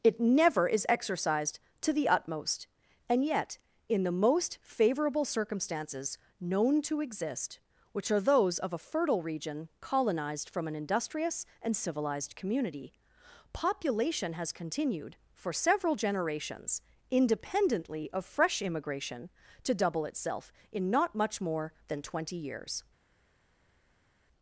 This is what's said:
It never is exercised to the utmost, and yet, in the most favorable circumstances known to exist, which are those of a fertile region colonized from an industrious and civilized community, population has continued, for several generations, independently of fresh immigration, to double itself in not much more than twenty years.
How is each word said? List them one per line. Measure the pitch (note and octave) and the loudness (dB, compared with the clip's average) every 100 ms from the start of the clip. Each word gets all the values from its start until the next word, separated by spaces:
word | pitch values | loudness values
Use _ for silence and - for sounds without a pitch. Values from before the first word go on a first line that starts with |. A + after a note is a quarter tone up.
It | A3+ - | 6 6
never | A#3 C4+ E4 G3+ E3+ | 4 8 6 6 2
is | G#3+ - | 2 2
exercised | A#3 - F3+ E3+ D3+ D3+ - _ _ | 0 0 -2 0 0 -2 -6 _ _
to | - | 0
the | D4+ C#4 | 2 4
utmost, | - - D#3 - - - _ _ _ - | 2 2 -6 -4 -6 -8 _ _ _ 0
and | B3 | 2
yet, | D4 B3+ - - _ _ _ | 2 0 -2 -12 _ _ _
in | G#3 | 0
the | F3+ | 2
most | F3+ G#3+ E4+ - - | 4 4 4 0 -10
favorable | - - A3 C4+ D4+ C#4 | -16 4 4 4 0 0
circumstances | C#4+ A3+ G#3+ G3+ - D#3 D#3 C3+ C#3 - _ _ | -2 -2 -2 -4 -4 -6 -6 -8 -8 -10 _ _
known | F3 F#3+ A#3+ D4+ | -2 2 4 2
to | C#4+ D4+ | 0 -4
exist, | B3+ G3+ D#3+ B2+ - - _ _ _ | -4 -6 -8 -6 -10 -12 _ _ _
which | G3+ - | -8 0
are | G#3 | 2
those | G3 C#4 F#3+ E3+ | 4 4 4 0
of | F#3 | -4
a | E3+ | -6
fertile | - D#4 E4 G#3 | -4 -2 2 0
region | E3 D#3 D#3 D3+ D#3+ _ | 0 -6 -6 -8 -10 _
colonized | - C4+ A#3+ E3 D3 D3+ - | -2 0 2 0 -2 -6 -6
from | F#3 D#3+ | -6 -4
an | |
industrious | D#3 D3+ G#3+ - D4+ E4 - - _ | -6 0 -2 0 -4 -4 -4 -12 _
and | - | -4
civilized | A3 - D3+ D3 C#3+ C#3+ | -2 -4 -2 -2 -4 -6
community, | - F#3+ B3+ A3+ C#3+ C3+ _ _ _ - - _ | -8 -2 -2 -2 -6 -14 _ _ _ -20 -20 _
population | - E4+ G4+ D#4 G#3+ C#4 - E3+ | -2 -2 0 0 0 0 0 -4
has | E3 E3+ | -4 -6
continued, | - E3+ C4+ D4+ E3+ G#2+ - _ | -6 -6 -2 0 -2 -6 -14 _
for | _ F3+ | _ -6
several | - D#4+ G4 F4 | -2 2 2 2
generations, | C4+ G#3 G3+ E3 D3+ - - - - _ _ _ | 2 0 0 -2 -2 -6 -8 -6 -8 _ _ _
independently | B3+ B3+ A3+ - G4+ G4 G#3 - D#3 D3+ | 2 4 2 0 2 2 2 -2 -6 -4
of | - | -6
fresh | - - F4 - | -4 2 2 2
immigration, | G3 D#3+ D3 C#3 - A#2+ D#3+ _ - - | -2 -4 -4 -6 -6 -10 -12 _ -20 -8
to | - | -2
double | G#3 F3+ D#3+ | 2 2 0
itself | D3+ - E3 A#2 - _ - | -4 -6 -4 -4 -8 _ -10
in | G#3 F#3 | -4 0
not | B3 E4+ | 2 0
much | G#3+ G#3 - | 0 -2 -2
more | F3 D#3+ D#3 _ - | -2 -2 -4 _ -8
than | D3 | -6
twenty | - D#3+ D#3+ F3 | -4 -6 -6 -8
years. | C#3+ A2+ - - - _ _ _ _ _ _ _ _ _ _ _ _ _ _ _ | -8 -10 -8 -10 -10 _ _ _ _ _ _ _ _ _ _ _ _ _ _ _